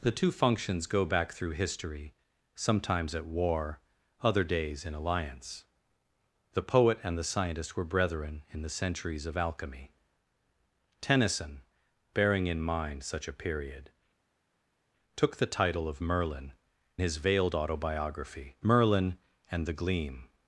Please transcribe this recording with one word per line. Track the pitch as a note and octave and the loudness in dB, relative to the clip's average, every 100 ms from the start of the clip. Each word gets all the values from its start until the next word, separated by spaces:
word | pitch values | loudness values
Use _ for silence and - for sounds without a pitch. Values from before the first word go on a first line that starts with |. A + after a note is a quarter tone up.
The | A#2+ | 0
two | A2+ F#3 | 2 0
functions | - B2+ A2 - F2 E2 | 4 2 2 -2 -4 0
go | G2+ | 0
back | F2 F2+ E2+ | 4 2 0
through | - F2 | -4 -6
history, | D#2+ F#2 - E2+ D2 D2+ _ _ _ _ | -2 -2 -2 -8 -8 -12 _ _ _ _
sometimes | - - G#2 - F2+ E2 | -4 0 0 2 -2 0
at | E2+ D#2 | -6 -4
war, | E2 F2 D#2+ D#2 D#2 _ _ _ _ | 0 2 2 -2 -8 _ _ _ _
other | A#2 G2+ | 2 2
days | E2+ E2+ D#2 C#2+ | 2 0 -2 -6
in | - | -6
alliance. | D2+ E2 F2 D2+ C2+ - - _ _ _ _ _ _ _ _ _ | -4 -2 -2 -2 -10 -14 -14 _ _ _ _ _ _ _ _ _
The | - | -4
poet | - B2+ A#2 A2 | 4 6 6 4
and | F#2+ E2+ | -2 -4
the | |
scientist | E2 - F2+ D#2+ D#2+ - | -2 0 0 -2 -4 -4
were | |
brethren | E2 F#2 F2+ D#2 D2 D2+ - | 0 2 2 0 -4 -8 -10
in | D#2+ | -8
the | D#2 | -6
centuries | - F#2 E2+ F2 D2+ D#2+ | -2 -2 -2 -4 -6 -4
of | E2+ | -2
alchemy. | E2+ D#2+ C#2+ C2+ C2 _ _ _ _ _ _ _ _ _ _ _ | -2 -2 -10 -10 -16 _ _ _ _ _ _ _ _ _ _ _
Tennyson, | - C#3 G#2 - D2+ C#2 _ _ _ _ _ | 2 4 4 0 -6 -12 _ _ _ _ _
bearing | - G#2 G2 F2+ | 2 4 4 2
in | E2 | 0
mind | D#2+ E2 D2+ C#2+ | 0 -2 -4 -8
such | - D#2 - | -6 -6 -6
a | |
period, | C#2+ F2 D#2 C#2 C#2 C#2+ _ _ _ _ _ _ _ _ _ _ _ _ - | -6 -4 -4 -6 -12 -18 _ _ _ _ _ _ _ _ _ _ _ _ 0
took | D3 - | 0 2
the | C3 | -2
title | - F2+ E2+ D#2+ | 2 2 2 -4
of | D2+ | -4
Merlin | E2+ F2 E2 C#2 C#2 - _ _ _ - | 0 2 0 -4 -12 -16 _ _ _ -2
his | F2 D#2 | -2 0
veiled | F#2 G2 F2+ | 2 4 4
autobiography, | D#2+ D2+ D#2+ D#2+ D#2 D2+ D2 C#2+ C#2 C#2 - | 0 -2 -2 -2 -2 -4 -6 -10 -12 -14 -2
Merlin | G#2 A#2+ A2+ G2 F#2 F2+ _ _ _ | 4 6 6 4 2 -2 _ _ _
and | F2 D#2+ | -2 -2
the | |
Gleam. | D#2+ F2 F2+ D2 C2 - _ | -2 0 0 -2 -8 -18 _